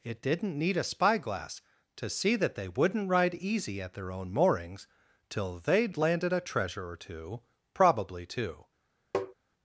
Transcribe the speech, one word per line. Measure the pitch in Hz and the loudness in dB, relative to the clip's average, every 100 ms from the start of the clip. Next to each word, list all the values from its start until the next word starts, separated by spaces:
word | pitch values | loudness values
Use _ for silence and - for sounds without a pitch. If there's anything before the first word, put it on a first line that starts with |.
It | 120 113 | -8 -4
didn't | 170 170 214 143 | 0 0 0 0
need | 165 180 | 0 0
a | |
spyglass | 131 - 190 220 120 95 78 - _ _ _ - | -2 2 2 2 -2 -6 -8 -14 _ _ _ -10
to | 117 | -6
see | - - 226 | -2 0 2
that | 151 | 0
they | - 95 | -2 -4
wouldn't | 90 175 214 196 | 2 2 2 2
ride | 180 180 | 4 4
easy | 175 190 220 - 98 | 0 -4 -2 -2 -6
at | 92 | -6
their | - 92 | -8 -6
own | 92 92 | -6 -2
moorings | 107 180 104 85 95 - _ _ _ _ | 4 4 4 -2 -12 -16 _ _ _ _
till | - 95 87 | -4 -4 -4
THEY'D | 85 190 233 160 | 2 2 2 0
landed | 156 170 175 | 2 2 0
a | 180 | -2
treasure | - 120 92 - 87 | 0 -2 -2 -4 -8
or | 87 | -10
two | - 80 82 117 _ _ _ | -10 -10 -8 -10 _ _ _
probably | - 185 120 95 90 | 6 6 6 -4 -8
two. | 87 - 104 73 - _ _ _ _ - 95 - _ _ | -8 -6 -6 -6 -20 _ _ _ _ -6 -6 -14 _ _